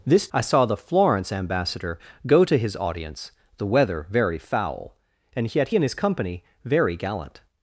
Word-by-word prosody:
This - - +4
I - - +2
saw 130 - +4
the 105 -3 -1
Florence 170 - +2
Ambassador 90 -2 -4 0.3
go 160 +5 +8
to 155 -6 +3
his 115 -4 -3
audience, 80 -2 -7 0.2
the 105 - -5
weather 100 - +2
very 105 -6 +1
foul, - - -5 0.4
and 115 -2 -3
yet - - +1
and 190 - +4
his 130 -4 0
company 90 - -3 0.2
very 85 - +2
gallant. - - -7
100 Hz, 165 wpm, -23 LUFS, 90-135 Hz, 0.4 s, go